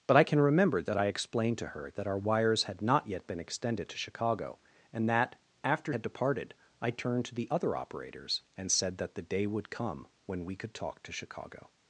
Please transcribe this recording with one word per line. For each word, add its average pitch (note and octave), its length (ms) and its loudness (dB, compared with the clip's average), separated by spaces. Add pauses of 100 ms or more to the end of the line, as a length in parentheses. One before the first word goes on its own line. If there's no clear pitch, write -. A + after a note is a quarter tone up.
But C3 100 8
I D3+ 60 10
can D3+ 160 4
remember C#3+ 420 6
that G2 160 0
I G2+ 80 4
explained A2+ 540 0
to D#2+ 80 -6
her D2 280 -8
that G2+ 120 -4
our G2 100 0
wires A2 460 2
had F#2+ 180 -6
not B2 260 2
yet F#2+ 200 -6
been F2+ 120 -4
extended G2 500 -4
to - 80 -12
Chicago, F#2+ 600 -2 (320)
and A2+ 180 0
that, A#2 260 2 (280)
after D3+ 300 0
had A#2 120 -2
departed, B2+ 520 -2 (260)
I A#2+ 100 0
turned B2 360 -2
to - 80 -12
the A#2 160 -4
other C#3+ 260 0
operators C2 680 -8 (160)
and F#2+ 140 -4
said F#2 260 0
that F#2 180 -6
the G2 60 -6
day F#2+ 240 0
would G#2 240 -4
come E2+ 380 -6 (180)
when F2+ 200 -4
we F#2+ 100 -8
could G#2+ 180 -12
talk - 300 -8
to - 80 -14
Chicago. - 580 -12 (200)